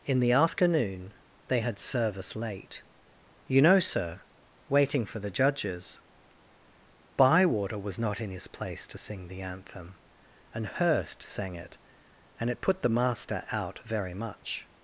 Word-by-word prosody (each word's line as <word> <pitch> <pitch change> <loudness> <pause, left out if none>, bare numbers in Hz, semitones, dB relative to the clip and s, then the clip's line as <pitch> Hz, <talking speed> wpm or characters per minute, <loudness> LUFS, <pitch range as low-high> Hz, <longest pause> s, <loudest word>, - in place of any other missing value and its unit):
"In 135 -2 +1
the 120 -1 +4
afternoon 135 - +2 0.3
they 125 - +2
had 115 -2 -3
service 105 -7 -1
late, 110 -3 -7 0.6
you 135 +1 +5
know, 185 +6 +9
sir, 85 - -1 0.5
waiting 140 -3 +3
for 110 - -8
the 105 0 -5
judges 95 - -1 1.2
Bywater 130 - +5
was 100 -1 -6
not 105 -3 -1
in 110 -4 -5
his 95 - -6
place - - -8
to - - -9
sing 95 -4 -7
the 95 +1 -10
anthem, 95 -1 -10 0.5
and - - -4
Hurst - - 0
sang 95 -3 -4
it, 85 +1 -12 0.6
and 115 +1 0
it 120 -1 -4
put 190 -1 +1
the - - +3
master 120 -2 0
out - - -4
very 105 -5 -3
much." 105 +1 -7
110 Hz, 145 wpm, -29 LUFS, 95-130 Hz, 1.2 s, know